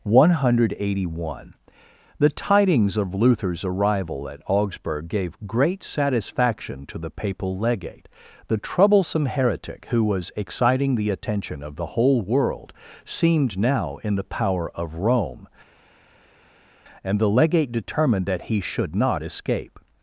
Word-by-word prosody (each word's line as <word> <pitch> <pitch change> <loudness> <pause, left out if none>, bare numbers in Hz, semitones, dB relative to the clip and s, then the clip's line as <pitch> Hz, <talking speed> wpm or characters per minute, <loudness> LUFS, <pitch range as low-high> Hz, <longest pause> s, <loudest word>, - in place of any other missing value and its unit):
(One 130 +10 +7
hundred 120 -8 +3
eighty 95 -5 -2
one) 80 -3 -8 0.6
The 150 0 +4
tidings 165 - +3
of 100 -3 -1
Luther's 100 -5 +2
arrival 95 -7 -1
at 70 +1 -13
Augsburg 90 -6 -2
gave 90 -3 -3
great 140 - 0
satisfaction 120 - -1
to - - -9
the 80 0 -7
papal 95 +2 -4
legate. 115 -4 -3 0.4
The 110 - +1
troublesome 180 - +3
heretic 130 -5 -2
who 115 -2 +3
was 95 -5 -1
exciting 130 +6 +1
the 105 -2 0
attention 100 -5 -4
of 75 0 -10
the 85 -1 -7
whole 125 0 +3
world 125 +8 -1 0.3
seemed 145 - +1
now 100 - 0
in 105 -2 -2
the 95 - -2
power 95 -5 -2
of 85 -1 -7
Rome, 100 - 0 1.5
and 100 +2 -1
the 110 -2 +3
legate 155 +3 +3
determined 115 -3 0
that 95 +3 -3
he 105 - +2
should 90 - -3
not - - +1
escape. - - -5
105 Hz, 140 wpm, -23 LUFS, 95-125 Hz, 1.5 s, One